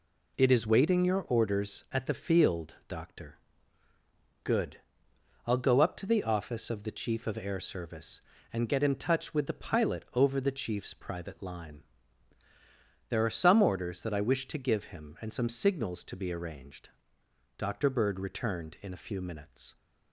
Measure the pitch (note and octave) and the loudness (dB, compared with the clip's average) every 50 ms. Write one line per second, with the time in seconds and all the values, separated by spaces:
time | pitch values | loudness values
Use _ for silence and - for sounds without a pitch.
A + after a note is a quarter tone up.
0 | _ _ _ _ _ _ _ - C3 B2+ B2+ A#2 A2+ G#2+ A2 A#2 D3 D#3 F3+ F3+ | _ _ _ _ _ _ _ 2 6 6 6 4 6 4 6 6 6 4 4 2
1 | F3+ F3+ F#3 F#3+ F#3 - B2+ A#2 A2+ G2 G2+ G2+ G2+ G#2 - - - _ - C3+ | 4 2 2 0 0 2 2 2 4 4 2 0 0 -2 -8 -12 -12 _ -6 -4
2 | B2 - B2+ - - - D#3+ E3+ D#3 G#2 E2+ E2 D#2+ - - - _ _ F#2 D#2+ | -2 -2 -6 -6 0 2 4 6 6 4 4 0 -6 -10 -14 -20 _ _ -10 -10
3 | D#2+ - _ - F2 - - _ _ _ _ _ _ _ _ _ _ _ _ _ | -10 -12 _ -14 -14 -14 -16 _ _ _ _ _ _ _ _ _ _ _ _ _
4 | _ _ _ _ _ _ _ _ _ - A#2 G#2 F2+ D2 - - _ _ _ _ | _ _ _ _ _ _ _ _ _ 2 2 2 2 -2 -8 -20 _ _ _ _
5 | _ _ _ _ _ _ _ _ _ - B2 B2+ B2 C#3 B2 C3 D3+ - - - | _ _ _ _ _ _ _ _ _ 0 0 2 4 4 6 6 4 4 2 -8
6 | - F#3+ A#3 A3 - A2+ A2 G#2 - - A#2+ A2 - - A#2 G#2 G#2 A2 - - | 0 2 2 2 2 2 0 0 0 -4 -6 -6 -4 -4 -6 -4 -4 -8 -6 -4
7 | - A#2+ A2+ A2+ - A2+ G2 G#2+ F#2 G2+ G2 F#2 - - - F#2 F2 E2 - - | -2 -2 -2 -2 -2 -4 -4 -4 -4 -4 -4 -4 -6 -6 -8 -8 -8 -8 -10 -10
8 | - - - - _ _ _ - _ _ - A#2 A#2+ A2 C#3+ C3+ D3 C#3+ C3+ C3+ | -8 -10 -10 -10 _ _ _ -20 _ _ -4 -4 -2 0 0 0 2 0 0 -2
9 | - - E3 D#3+ - - - D3+ D3 - - - - - - A#3 A#3 C3+ F#2 E2+ | 0 0 0 0 -2 -2 -2 -2 -2 -2 -6 -8 -4 0 0 2 2 0 -2 -4
10 | - _ - B2 C#3 C3+ C3+ C#3 B2+ C#3 B2+ - - - G#2+ G2+ - - - _ | -8 _ 2 2 2 4 2 0 -2 -2 -4 -4 -4 -4 -4 -4 -4 -8 -14 _
11 | - - F#2+ F2+ F2 G2 E2+ - G2+ F#2 F2+ F2 E2+ D#2 D2+ D2+ - _ _ _ | -8 -8 -6 -6 -6 -10 -10 -8 -8 -8 -8 -8 -10 -12 -14 -16 -18 _ _ _
12 | _ _ _ _ _ _ _ _ _ _ _ _ _ _ _ _ _ _ _ _ | _ _ _ _ _ _ _ _ _ _ _ _ _ _ _ _ _ _ _ _
13 | _ _ A#2+ A2 A2+ A#2 - - - F3+ G3+ A3+ G#3 B2+ G2 F2+ F2+ F2 F2 - | _ _ 2 2 2 2 0 4 6 6 8 8 6 4 4 2 -2 -6 -6 -4
14 | - A2+ G#2 G#2 G#2 A2 C3+ - - - - C#3 B2 C3 A2 G#2 - - - D#2+ | -4 -2 -2 0 2 2 0 0 -2 -8 -8 -4 0 0 0 0 0 -8 -12 -12
15 | D2+ D2 D#2 - A2+ A2 - - A#2+ A2+ - - - G3 F#3+ E3+ A#2 F#2 F2+ - | -12 -14 -12 -8 -8 -6 -4 -2 -2 -2 -2 2 0 0 2 2 -4 -4 -4 -6
16 | - - - F#2 F#2+ F2 F2 E2+ E2+ E2 D#2 C#2 C2 C#2 - - - - _ _ | -8 -10 -8 -6 -4 -4 -4 -4 -6 -6 -8 -10 -14 -16 -18 -20 -20 -20 _ _
17 | _ _ _ _ _ _ _ _ _ _ _ - G#2+ G2 G2+ - - C#3 B2+ B2 | _ _ _ _ _ _ _ _ _ _ _ -6 -4 -4 -2 0 0 0 2 2
18 | G#2+ G#2 F#2+ F#2 F#2+ F#2+ - - - A2+ F#2+ E2+ E2 D#2+ - - - G2 F#2 - | 0 0 0 -2 -6 -6 -6 -4 -2 -2 -2 -2 -6 -8 -10 -10 -10 -10 -10 -10
19 | - - G#2 F#2+ F#2 F2+ E2+ D2+ D2 - _ - - - - _ _ _ _ _ | -8 -6 -4 -4 -4 -6 -8 -10 -12 -16 _ -16 -16 -16 -16 _ _ _ _ _
20 | _ _ | _ _